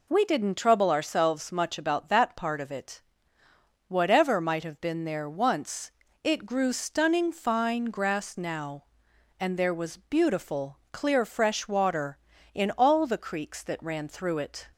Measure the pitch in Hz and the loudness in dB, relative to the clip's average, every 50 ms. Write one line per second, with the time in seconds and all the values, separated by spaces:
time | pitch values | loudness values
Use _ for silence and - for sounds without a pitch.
0 | _ _ 302 403 415 - 320 262 202 202 185 - - 233 226 202 202 180 156 147 | _ _ 2 2 4 4 2 2 2 0 -2 2 4 4 6 6 6 4 4 2
1 | 156 - - 170 165 160 160 151 - - 180 175 170 165 - - 151 160 143 143 | 0 -2 0 2 2 2 2 -2 -6 -6 -2 -2 -2 -2 -4 -6 -2 -2 -2 -2
2 | - - 202 226 247 - - - 185 160 151 147 143 131 143 127 - - - - | 0 2 2 2 2 2 -2 -8 -6 -6 -4 -4 -6 -8 -10 -12 -12 -14 -20 -20
3 | _ _ _ _ _ _ _ _ _ _ _ _ _ _ _ _ _ _ 185 180 | _ _ _ _ _ _ _ _ _ _ _ _ _ _ _ _ _ _ 0 0
4 | 175 175 214 294 330 277 233 180 165 165 160 160 160 165 151 _ - 170 165 165 | 4 6 6 6 6 4 2 0 0 0 -2 -4 -4 -8 -10 _ -6 -4 -4 -4
5 | 165 160 156 151 151 147 151 175 233 254 208 151 - - - - - - _ _ | -4 -4 -4 -6 -6 -8 -4 0 0 0 0 0 -4 -8 -12 -12 -12 -16 _ _
6 | _ _ _ _ - 302 320 - 208 202 240 262 262 254 240 - - - _ 311 | _ _ _ _ 0 0 0 0 -2 -6 -2 0 0 0 -2 -4 -8 -6 _ 0
7 | 311 320 330 349 349 339 320 - - 240 226 226 226 226 233 240 233 233 202 196 | 2 2 2 2 2 0 -4 -4 -2 -2 0 0 0 0 -2 -2 -4 -4 -4 -2
8 | 196 196 202 202 - - - - 175 170 160 156 147 143 143 143 _ _ _ _ | 0 0 0 -2 -4 -8 -10 -8 -6 -4 -4 -6 -6 -8 -10 -12 _ _ _ _
9 | _ _ _ _ _ _ _ _ 190 185 185 180 180 180 175 165 170 165 - - | _ _ _ _ _ _ _ _ -4 -4 0 0 0 0 0 -2 -4 -8 -8 -16
10 | _ _ 285 311 349 311 202 170 - - 160 139 139 139 - _ _ _ - - | _ _ 2 2 4 4 2 0 -4 -4 -6 -6 -6 -8 -12 _ _ _ -10 -4
11 | - 285 285 262 220 - - - 226 214 220 - - - 202 196 196 185 170 156 | 0 2 2 2 2 0 0 0 2 2 2 -2 -6 -2 0 2 2 2 0 -2
12 | 143 143 139 _ _ _ _ - - _ _ - 196 208 - - 247 277 311 320 | -4 -6 -8 _ _ _ _ -20 -20 _ _ -2 -2 -2 2 4 6 6 6 4
13 | 320 254 226 185 - - - 160 147 - - - - - 156 - 151 160 160 156 | 4 0 -2 -4 -4 -8 -6 -8 -8 -8 -12 -12 -8 -8 -8 -6 -6 -6 -6 -6
14 | 151 147 - - 185 180 165 151 143 - - - - - _ | -6 -8 -10 -6 -4 -2 -2 -2 -4 -6 -10 -18 -18 -18 _